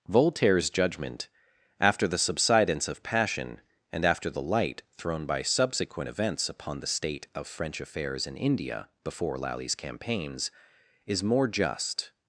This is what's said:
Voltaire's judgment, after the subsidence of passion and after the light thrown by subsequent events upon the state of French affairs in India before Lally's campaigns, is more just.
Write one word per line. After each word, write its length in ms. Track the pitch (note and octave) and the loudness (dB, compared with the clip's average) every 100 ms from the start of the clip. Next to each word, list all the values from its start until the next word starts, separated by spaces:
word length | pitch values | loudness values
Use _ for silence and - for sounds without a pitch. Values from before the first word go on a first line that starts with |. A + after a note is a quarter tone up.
| - | 6
Voltaire's 600 | G#2+ D#3 - A2+ F#2 D#2+ | 6 6 6 6 6 2
judgment, 580 | - F2+ D#2 C2+ A#1+ - _ _ _ _ _ | 2 0 0 -8 -8 -14 _ _ _ _ _
after 280 | G2+ - F#2+ | 4 4 0
the 100 | F2 | 2
subsidence 720 | - E2+ - A2+ F#2 D2+ - | 0 0 4 6 6 2 -2
of 160 | D2+ | -6
passion 580 | - A2+ G#2+ - B1 A#1 _ _ _ | -2 0 0 -2 -6 -10 _ _ _
and 120 | E2+ | 2
after 260 | F2 E2 E2 | 2 2 -2
the 120 | D2 | -4
light 400 | C#2+ A2 E2 - _ | 0 0 0 -4 _
thrown 340 | - E2+ D#2+ | -8 -4 -4
by 160 | D2 C#2 | -2 -2
subsequent 680 | C2 - B2+ - F2 - C2 | 0 0 0 0 -4 -4 -6
events 400 | B1+ G#2+ D2 - | -2 -2 0 -6
upon 320 | - - C#2+ | -6 -8 -6
the 60 | - | -4
state 420 | - D#2+ C#2+ - | -4 -2 -6 -8
of 120 | - C#2+ | -10 -10
French 340 | - D#2+ - | -6 -6 -6
affairs 460 | C#2+ D#2+ C#2+ C2+ C#2+ | -8 -6 -4 -4 -6
in 120 | C2+ | -2
India 500 | C3+ B2 B1+ G#1+ - _ | 0 0 -2 -8 -10 _
before 340 | - - E2 C2 | -10 -4 -4 -2
Lally's 380 | C2 B1+ B1+ - | -4 -6 -6 -6
campaigns, 760 | D2 A#1+ A#2 A2+ D2 C2 - - _ _ _ _ - | -8 -8 -4 -4 -4 -6 -8 -10 _ _ _ _ -4
is 160 | G2 | -2
more 260 | G2+ B2 C3 | 2 2 2
just. 640 | G2+ E2+ G#1+ - - - _ | 2 0 0 -6 -6 -10 _